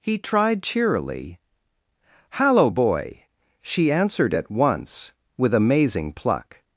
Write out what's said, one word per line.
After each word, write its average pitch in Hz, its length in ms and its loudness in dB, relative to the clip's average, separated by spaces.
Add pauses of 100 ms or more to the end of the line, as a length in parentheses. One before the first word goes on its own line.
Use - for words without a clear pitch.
he 220 160 -2
tried 214 460 0
cheerily. 82 760 -2 (920)
"Hallo, 247 380 4
boy!" 101 560 0 (380)
she 160 300 0
answered 160 420 0
at - 160 -4
once, 107 640 -2 (240)
with 123 180 2
amazing 110 600 2
pluck. - 480 -6 (140)